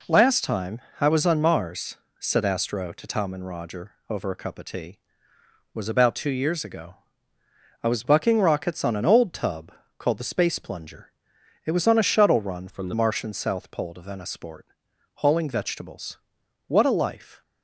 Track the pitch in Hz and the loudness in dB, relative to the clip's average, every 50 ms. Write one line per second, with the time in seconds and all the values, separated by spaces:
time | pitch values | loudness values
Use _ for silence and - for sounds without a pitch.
0 | - - 160 175 233 269 247 - - - 120 95 90 92 104 117 - - - - | 0 6 6 6 6 6 4 0 -2 0 -2 -2 -2 -4 -8 -10 -12 -18 -4 0
1 | 143 151 160 156 147 180 160 151 151 165 170 120 92 82 87 - - - - _ | 2 4 4 4 4 2 2 4 4 2 2 2 0 -4 -8 -10 -10 -12 -14 _
2 | _ _ _ _ - - - 113 101 101 95 90 - - - 98 92 87 85 - | _ _ _ _ -8 0 0 0 2 2 0 0 -2 -4 -4 -4 -4 -6 -8 -12
3 | - - - 113 101 95 92 92 92 92 90 85 85 - - 87 90 104 _ _ | -12 -6 -4 -4 -2 -2 -6 -6 -8 -6 -6 -8 -8 -8 -10 -12 -12 -12 _ _
4 | _ _ 110 98 - 98 92 - - 95 - - 85 - - 95 80 85 95 _ | _ _ -6 -4 -4 -4 -6 -4 -6 -10 -8 -8 -12 -10 -8 -10 -10 -10 -14 _
5 | _ _ _ _ _ _ _ _ _ _ _ _ _ _ _ 113 98 107 107 127 | _ _ _ _ _ _ _ _ _ _ _ _ _ _ _ -8 -6 0 2 4
6 | 123 120 - - - 147 135 127 131 151 175 160 - 98 87 85 82 87 - _ | 4 4 2 -2 -4 -2 -2 0 -2 -2 -2 -4 -8 -10 -12 -12 -14 -14 -18 _
7 | _ _ _ _ _ _ _ _ _ _ _ _ _ _ _ _ - 117 120 113 | _ _ _ _ _ _ _ _ _ _ _ _ _ _ _ _ -2 0 0 0
8 | - - 147 156 - 233 226 220 196 170 151 143 - 180 - - - 127 110 104 | 2 2 2 4 4 4 4 4 4 4 2 2 0 -6 -4 -2 -2 0 0 2
9 | 107 151 208 247 240 180 - - - 98 82 80 82 92 - _ _ _ _ _ | 4 6 6 6 6 2 -2 -4 -2 -2 -2 -4 -12 -16 -20 _ _ _ _ _
10 | - 127 110 113 127 - - - 175 170 - - - - 98 85 80 78 - - | -2 -2 0 0 -4 -6 0 0 0 0 0 -4 -8 -8 -10 -8 -10 -12 -14 -18
11 | - _ _ _ _ _ _ _ _ _ _ _ _ 160 165 180 - 226 226 226 | -20 _ _ _ _ _ _ _ _ _ _ _ _ -2 -2 2 4 4 4 4
12 | 208 - - 220 208 190 147 113 101 98 90 90 92 95 - - 95 92 87 113 | 4 2 4 4 6 6 4 2 2 -2 -6 -6 -8 -12 -8 -8 -6 -4 0 2
13 | 113 110 107 - - 110 101 - - 110 98 90 - - - - 95 85 82 87 | 2 2 2 -2 -6 -6 -8 -4 -2 -2 -2 -2 -6 -8 -6 -6 -6 -6 -8 -12
14 | 87 98 98 95 90 - - - - 82 80 78 - _ _ _ _ _ _ _ | -10 -10 -10 -10 -10 -12 -12 -10 -10 -12 -12 -14 -18 _ _ _ _ _ _ _
15 | _ _ _ - - 143 156 170 165 143 123 107 98 - - - 92 87 80 - | _ _ _ 0 2 2 2 2 0 -2 -2 -4 -4 -4 -8 -10 -12 -14 -12 -14
16 | - - - _ _ _ _ _ _ _ _ _ _ _ 143 190 240 285 233 170 | -14 -14 -14 _ _ _ _ _ _ _ _ _ _ _ 2 4 4 4 2 2
17 | 139 98 85 - - - - - _ _ _ _ | 0 -2 -2 -8 -18 -20 -20 -20 _ _ _ _